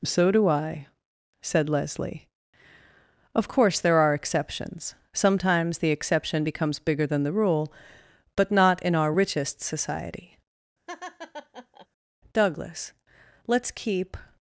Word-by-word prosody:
"So 180 +1 +3
do 215 -1 +5
I," 155 -1 -1 0.5
said 150 -2 0
Leslie. 145 -2 -4 1.1
"Of 225 -2 +1
course 215 -10 +3
there 170 -2 +4
are 155 -2 +5
exceptions. 145 - -5 0.2
Sometimes 180 -4 +2
the 160 -2 +1
exception 155 +1 0
becomes 150 -1 -2
bigger 155 -1 0
than 145 -1 -1
the 145 - -2
rule, 165 -8 +1 0.6
but 195 +1 +2
not 185 -2 +5
in 175 -2 +1
our 155 -1 +2
richest 155 -5 0
society. 155 -1 -6 1.9
Douglas, 190 -6 -1 0.6
let's 245 +1 +1
keep 190 -4 -4
165 Hz, 110 wpm, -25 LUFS, 155-195 Hz, 1.9 s, do